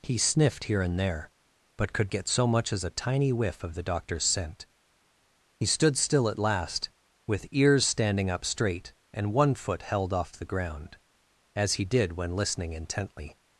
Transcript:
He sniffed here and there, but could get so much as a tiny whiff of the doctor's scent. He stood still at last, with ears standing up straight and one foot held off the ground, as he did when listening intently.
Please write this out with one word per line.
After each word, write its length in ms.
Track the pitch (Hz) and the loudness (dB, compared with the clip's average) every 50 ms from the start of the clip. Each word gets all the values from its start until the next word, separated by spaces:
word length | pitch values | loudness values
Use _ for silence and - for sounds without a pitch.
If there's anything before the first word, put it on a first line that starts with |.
| - | -4
He 140 | - 127 | -2 -2
sniffed 480 | 104 - - - 156 151 131 - - - | 0 0 2 4 6 6 4 4 0 -2
here 160 | - 107 98 | 0 0 2
and 180 | 92 87 87 90 | 2 2 2 0
there, 320 | 95 95 82 76 78 - _ _ _ _ _ _ _ _ _ | 0 0 -2 -4 -8 -12 _ _ _ _ _ _ _ _ _
but 160 | - 107 - | -4 -4 -2
could 200 | - - 107 95 | 0 -2 -2 0
get 180 | - 98 - | -2 -6 -4
so 200 | - - - 123 | -2 0 2 4
much 260 | 123 113 113 113 - 110 | 4 4 2 2 0 -4
as 120 | 95 87 | -4 -4
a 60 | 87 | -6
tiny 420 | _ - - 131 131 139 143 135 123 | _ -4 -4 -2 0 2 2 2 2
whiff 300 | 117 117 92 - - - | 0 0 -2 -2 -4 -8
of 120 | 85 80 | -8 -6
the 80 | 90 85 | -6 -4
doctor's 420 | - 87 82 - - 87 80 - | -2 -2 -4 -2 -4 -4 -2 0
scent. 420 | - - 101 85 76 - _ - _ _ _ _ _ _ _ _ _ _ _ _ _ _ _ _ _ _ _ | 0 0 0 -4 -6 -10 _ -20 _ _ _ _ _ _ _ _ _ _ _ _ _ _ _ _ _ _ _
He 60 | 113 | -2
stood 320 | - - - 156 156 139 | -2 2 4 4 4 4
still 320 | - - - - 143 120 107 | 2 0 2 2 4 4 2
at 100 | 104 107 | 0 0
last, 500 | 104 107 104 92 85 - - - - - _ _ _ _ _ _ _ | 0 2 2 0 -2 -4 -6 -8 -8 -8 _ _ _ _ _ _ _
with 200 | - 107 92 - - | -2 -2 -2 -2 -2
ears 340 | - 139 139 143 143 135 117 | 2 4 6 6 6 6 4
standing 440 | - - - 110 104 101 98 95 92 | 0 0 0 2 2 2 2 2 0
up 160 | 90 87 - | -2 -2 -4
straight 480 | - - - 120 98 85 92 - - - _ _ _ - | -6 -2 0 0 0 0 -4 -10 -16 -20 _ _ _ -6
and 200 | 107 104 104 104 | -4 -4 0 2
one 220 | 135 147 143 127 | 4 4 4 2
foot 280 | - - - 90 85 - | 0 -2 -4 -4 -4 -4
held 300 | - 107 101 95 90 95 | -2 -2 -2 0 0 -2
off 200 | 90 85 - - | -2 -2 -4 -8
the 120 | - 101 | -14 -10
ground, 520 | - 98 92 90 85 76 73 78 - - - _ _ _ _ _ _ _ _ _ _ _ | -6 -4 -4 -4 -4 -8 -10 -12 -14 -18 -20 _ _ _ _ _ _ _ _ _ _ _
as 200 | 104 104 101 - | -2 0 0 0
he 100 | - 101 | -2 -2
did 280 | 90 123 127 107 87 85 | 0 2 2 2 0 -2
when 220 | 87 87 87 87 | -4 -4 -4 -2
listening 380 | 95 101 - - - 87 82 82 | -2 -2 -2 -2 -4 -6 -6 -6
intently. 640 | 80 80 - - - 98 - _ - 76 76 - _ _ _ _ | -8 -8 -6 -6 -6 -6 -6 _ -14 -14 -14 -14 _ _ _ _